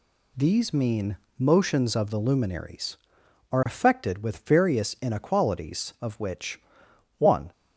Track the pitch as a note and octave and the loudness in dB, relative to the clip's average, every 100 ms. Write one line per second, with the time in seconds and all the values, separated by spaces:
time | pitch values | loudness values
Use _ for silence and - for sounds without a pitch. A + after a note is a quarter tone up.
0 | _ _ _ B2+ D3 A3 A3+ D3 B2+ A2+ | _ _ _ -2 2 2 0 0 0 0
1 | G2+ G2 _ - C3 F3 F#3 C#3+ A#2+ A#2 | -2 -6 _ -2 4 4 4 0 0 0
2 | G#2 G#2+ A2 C3+ G#2 E2 - - - - | -2 -2 0 0 -2 -6 -10 -12 -12 -12
3 | _ _ _ _ _ C3 C3 - B3+ B3+ | _ _ _ _ _ -2 -2 2 2 2
4 | G#2+ F#2+ A2+ - - D#3 F#3 A#2+ G2+ - | -4 -4 -6 -8 2 4 4 0 -2 -4
5 | C3 G#2 - G3+ C#3 F2 - - - _ | -4 -6 -2 0 0 -2 -6 -10 -12 _
6 | A#2+ G#2+ G2+ F2 - - _ _ - _ | -10 -6 -6 -6 -10 -12 _ _ -20 _
7 | _ _ G#2 D2 E2 _ _ | _ _ 2 2 -2 _ _